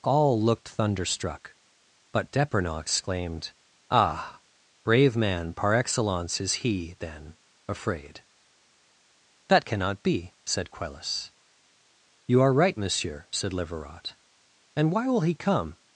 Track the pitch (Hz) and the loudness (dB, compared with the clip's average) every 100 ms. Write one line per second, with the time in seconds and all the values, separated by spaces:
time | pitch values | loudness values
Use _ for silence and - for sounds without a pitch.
0 | 131 143 147 117 113 117 - - 107 95 | 2 4 4 4 2 2 -2 -2 0 0
1 | 87 - 90 76 - _ _ _ _ _ | -2 -4 -6 -8 -16 _ _ _ _ _
2 | _ 110 95 131 147 104 87 80 - - | _ -4 -2 -2 0 0 0 -4 -4 -4
3 | - 90 87 82 - _ _ _ _ 120 | -2 -4 -4 -6 -10 _ _ _ _ 2
4 | 92 - - - _ _ _ _ - 117 | 2 0 -10 -16 _ _ _ _ 2 6
5 | 139 113 107 90 82 85 104 113 127 - | 6 4 0 0 -4 -2 2 2 0 -2
6 | 107 90 87 - 95 - 127 98 85 87 | 0 -2 -4 -4 -4 -2 -2 -2 -6 -10
7 | 82 76 76 - _ _ - - - 85 | -12 -12 -18 -20 _ _ -10 -6 -4 -6
8 | 71 - _ _ _ _ _ _ _ _ | -10 -20 _ _ _ _ _ _ _ _
9 | _ _ _ _ - 190 - 104 95 98 | _ _ _ _ 2 2 4 -2 -2 0
10 | 190 120 87 _ - - 90 - 82 82 | 0 -2 -4 _ -6 -6 -6 -8 -10 -8
11 | - - - _ _ _ _ _ _ _ | -8 -8 -8 _ _ _ _ _ _ _
12 | _ _ - 123 135 131 185 110 98 - | _ _ 2 4 6 6 2 2 -4 -2
13 | 87 73 - - 101 92 82 82 73 78 | -4 -8 -10 -6 -4 -4 -6 -8 -10 -14
14 | - - _ _ _ _ _ 151 156 190 | -14 -16 _ _ _ _ _ 0 0 2
15 | 254 247 160 151 - 165 80 76 _ | 0 2 0 0 0 0 -2 -10 _